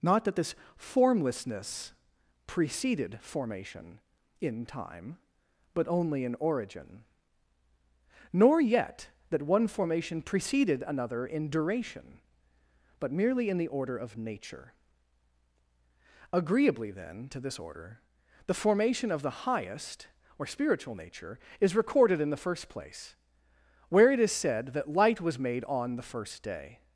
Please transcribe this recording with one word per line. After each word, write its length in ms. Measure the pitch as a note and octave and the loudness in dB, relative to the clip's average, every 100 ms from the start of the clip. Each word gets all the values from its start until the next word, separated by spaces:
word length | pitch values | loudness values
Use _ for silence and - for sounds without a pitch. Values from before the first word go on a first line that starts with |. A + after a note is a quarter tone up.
Not 240 | E3+ G#3+ | 4 4
that 100 | G#3+ | 2
this 200 | F3+ D#3+ - - - | 0 -4 -8 -20 -20
formlessness 1160 | - C4 B3+ A#3 C3+ - B2+ G#2 G2+ - - _ _ _ _ _ - | -2 4 6 6 2 -2 -8 -8 -8 -12 -12 _ _ _ _ _ -6
preceded 720 | - D#3 - C4 G3+ F#2+ G#2+ | 0 0 0 -2 -2 -4 -8
formation, 800 | - D3+ A#2+ G2 F#2+ - E2+ G#2+ _ _ _ _ | -8 -6 -6 -8 -10 -14 -16 -20 _ _ _ _
in 240 | D#3 A2+ | -6 -4
time, 540 | A#2+ C#3 F2+ E2+ G2 E3+ _ _ _ _ _ | -8 -10 -10 -12 -14 -16 _ _ _ _ _
but 140 | E3+ D#3 | -4 0
only 380 | F3 E3+ C#3 | 0 0 0
in 100 | B2 | -2
origin; 680 | A#2+ D#3 C#3+ G2 F2 - G2 - _ _ _ _ _ _ _ _ _ _ - - | -2 -2 -2 -4 -12 -16 -20 -20 _ _ _ _ _ _ _ _ _ _ -20 -6
nor 260 | F3+ A#3 D#4+ | 6 8 8
yet 500 | B3 A#3 - - - _ _ | 4 4 0 -8 -20 _ _
that 140 | D3+ | -4
one 240 | C#3+ G3 A3+ | 2 2 2
formation 540 | - E3+ E3 D#3+ E3 | 0 0 0 -2 -8
preceded 600 | - G3 - C#4 A#3+ C3 - | -2 -2 0 2 2 2 -2
another 380 | C#3+ A#2+ A#2+ B2+ | -4 -2 -4 -4
in 200 | D#3 D3+ | -4 -2
duration, 720 | D#3+ D#3 A#3+ - - B1+ - _ _ _ _ _ _ _ _ | 0 0 -2 -4 -12 -18 -20 _ _ _ _ _ _ _ _
but 120 | C#3+ | -4
merely 380 | D3+ A3+ B3+ A3 | 0 2 2 0
in 80 | F3+ | 0
the 100 | E3+ | -2
order 300 | C#3 C3 B2 | -2 -4 -4
of 200 | A#2+ A2 | -6 -8
nature. 560 | A2+ G2+ - C2 - _ _ _ _ _ _ _ _ _ _ _ _ _ _ - - | -8 -8 -12 -16 -18 _ _ _ _ _ _ _ _ _ _ _ _ _ _ -20 -2
Agreeably, 560 | F3 D#3+ A#3 C#4+ A2+ G#2+ | -2 2 4 4 2 -8
then, 400 | F#2+ E2 F#2 C3+ | -10 -12 -12 -12
to 100 | C#3 | -8
this 200 | C3+ - | -8 -8
order, 420 | E2 D2+ F#2 A2+ _ _ _ _ - | -12 -12 -16 -18 _ _ _ _ -4
the 60 | |
formation 560 | F3+ G#3+ G#3 A3+ B3 A3+ | 0 2 4 2 0 -2
of 100 | D#3 | -2
the 240 | C#3 - | -2 -4
highest 640 | - A#3 F#2 A#2 - - - _ _ - | -2 -2 -4 -10 -12 -16 -20 _ _ -12
or 80 | C#3 | -10
spiritual 480 | - D4 F3 - | -4 0 0 -2
nature 420 | G2+ E2 - E2+ A2 - - | -12 -14 -14 -14 -14 -18 0
is 160 | G3 | 2
recorded 440 | G3+ A3 C#4+ A#3 F3 | 4 4 6 8 6
in 120 | D3 | 2
the 60 | D3 | 0
first 300 | F3+ F3 - | -4 -6 -8
place, 480 | - C#2 - - _ _ _ _ _ _ _ _ | -12 -12 -16 -18 _ _ _ _ _ _ _ _
where 220 | F#3 A#3+ | 8 8
it 80 | C4+ | 8
is 120 | A3 | 2
said 420 | - D#3+ A2+ C3 | 2 0 0 -2
that 200 | C3+ D3 | -6 0
light 280 | D#3+ G#3+ A3 | 4 4 4
was 160 | E3+ B2+ | -2 -2
made 260 | B2+ A#2+ | -2 -2
on 300 | - C3+ B2 | -2 -2 -2
the 140 | A#2+ - | -6 -8
first 320 | A#2+ G#2+ - | -10 -10 -10
day. 400 | G#2+ E2+ C#2+ A#2 _ | -8 -8 -10 -18 _